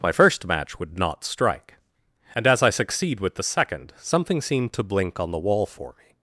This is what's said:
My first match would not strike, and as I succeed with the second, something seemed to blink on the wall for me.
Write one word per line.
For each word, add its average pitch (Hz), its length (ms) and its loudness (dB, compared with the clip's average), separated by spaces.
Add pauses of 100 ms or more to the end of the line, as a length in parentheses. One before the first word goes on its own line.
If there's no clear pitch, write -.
My 85 80 2
first - 360 4
match 80 320 -4
would 76 180 -8
not 85 260 -2
strike, - 520 -2 (600)
and 117 120 0
as 131 160 6
I 120 60 6
succeed 120 500 -2
with 95 160 -2
the - 80 -6
second, - 540 -4
something 170 440 -2
seemed 127 320 -2
to 120 100 -4
blink 95 360 -2
on 85 120 -4
the 85 80 -4
wall 101 280 0
for 67 320 -14
me. - 240 -20